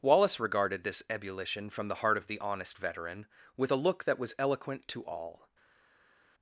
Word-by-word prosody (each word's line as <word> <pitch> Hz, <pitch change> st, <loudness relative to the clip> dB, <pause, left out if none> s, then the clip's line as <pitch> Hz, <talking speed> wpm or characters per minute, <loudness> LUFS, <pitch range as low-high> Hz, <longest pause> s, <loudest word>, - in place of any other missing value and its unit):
Wallace 185 Hz, +7 st, +8 dB
regarded 100 Hz, -4 st, +2 dB
this -, -, -2 dB
ebullition 100 Hz, 0 st, -4 dB
from 105 Hz, 0 st, -5 dB
the 105 Hz, -, -4 dB
heart 110 Hz, -1 st, +6 dB
of -, -, -5 dB
the 105 Hz, -1 st, -5 dB
honest 100 Hz, -2 st, -4 dB
veteran 85 Hz, +5 st, -5 dB, 0.3 s
with 135 Hz, +1 st, +1 dB
a 135 Hz, -, +6 dB
look 180 Hz, +7 st, +2 dB
that -, -, +3 dB
was 120 Hz, -3 st, -2 dB
eloquent 135 Hz, 0 st, 0 dB
to -, -, -5 dB
all. 85 Hz, 0 st, -9 dB
105 Hz, 180 wpm, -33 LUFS, 100-135 Hz, 0.3 s, Wallace